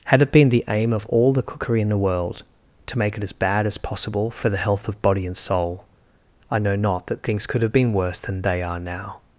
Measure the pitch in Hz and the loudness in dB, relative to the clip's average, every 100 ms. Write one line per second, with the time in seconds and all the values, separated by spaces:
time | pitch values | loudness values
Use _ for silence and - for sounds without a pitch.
0 | - 135 139 151 139 120 - 107 113 110 | 4 4 6 6 6 4 2 0 0 0
1 | - 117 127 135 - - - 113 107 104 | 0 4 4 2 -4 -8 -2 0 2 2
2 | 98 90 87 95 - _ _ _ - 123 | 0 0 -4 -8 -16 _ _ _ -8 -2
3 | 104 104 101 - 95 104 104 - - 104 | -2 -2 -8 -2 0 2 0 -4 -6 -6
4 | - 104 110 - 113 98 104 101 - 101 | -4 -2 -4 -2 -2 0 -2 -2 -4 0
5 | 101 98 92 90 - 95 85 90 - _ | 2 2 -2 -2 0 0 -2 -6 -14 _
6 | _ _ _ _ _ 110 101 101 104 90 | _ _ _ _ _ -2 0 0 0 -2
7 | - 117 - 104 - 117 110 131 123 101 | -4 -6 -2 -4 -2 0 2 2 2 2
8 | 90 90 - 95 95 90 87 87 87 90 | -2 -4 -6 -4 -2 -2 -4 -6 -6 -8
9 | 98 - _ | -10 -16 _